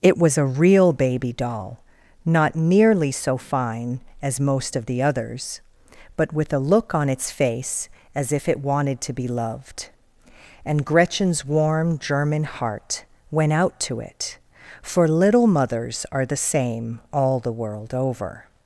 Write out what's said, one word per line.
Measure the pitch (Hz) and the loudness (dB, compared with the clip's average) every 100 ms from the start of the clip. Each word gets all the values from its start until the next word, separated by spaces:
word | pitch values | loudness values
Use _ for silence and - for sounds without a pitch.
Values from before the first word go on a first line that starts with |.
It | 185 - | 6 6
was | 165 | 2
a | 147 | 4
real | 139 131 175 196 185 | 0 4 6 8 6
baby | 139 131 123 123 | 4 0 0 -4
doll, | 120 120 113 110 120 _ _ _ _ | -4 -6 -6 -10 -14 _ _ _ _
not | 165 165 156 | 0 2 2
nearly | 160 160 190 226 202 147 | 2 4 6 6 4 0
so | 131 - 127 | -2 -2 -2
fine | - 135 123 113 120 127 - - | -2 -2 -2 -4 -8 -10 -12 -8
as | 139 131 | -6 0
most | 139 135 - | 0 0 -2
of | 131 110 | -6 -4
the | 123 | -2
others, | 139 131 113 120 - - _ _ _ - - - | 0 -2 -6 -10 -12 -14 _ _ _ -20 -12 -4
but | 156 | -2
with | 151 156 | -2 -2
a | 143 | -2
look | 135 208 - | 2 2 2
on | 160 143 | -2 -2
its | 131 - | -2 -6
face | - 135 117 131 - - - _ | -2 -2 -2 -6 -8 -10 -16 _
as | 143 127 | -6 -2
if | 143 - | -2 -2
it | 151 | -2
wanted | 139 139 139 127 | -2 0 -2 -4
to | - | -6
be | 123 123 | -6 -4
loved; | 120 113 120 - - - _ _ _ _ - - - | -4 -4 -8 -14 -16 -16 _ _ _ _ -20 -20 -14
and | - 147 | -4 -2
Gretchen's | 135 160 175 - 190 160 | 2 4 2 2 0 0
warm | 135 151 156 156 165 156 | 0 0 2 2 0 -2
German | - 143 147 151 | -2 0 0 0
heart | 151 - 117 104 _ - - _ _ | -4 -4 -6 -6 _ -12 -12 _ _
went | 151 151 | 0 2
out | 156 185 - | 2 0 -2
to | - 117 | -8 -8
it, | - _ - - _ _ - - | -10 _ -12 -12 _ _ -20 -20
for | - 185 165 | -4 2 2
little | 160 196 240 | 4 4 4
mothers | 233 165 127 117 117 113 - | 4 4 2 -2 -6 -10 -6
are | 135 | -4
the | 131 | -2
same | 139 - 151 123 117 113 113 _ | -2 0 0 0 -4 -6 -10 _
all | 147 131 131 | -2 0 0
the | 120 | -4
world | 113 110 107 110 | -6 -8 -8 -6
over. | 127 131 120 95 - - _ | -4 -4 -4 -10 -12 -20 _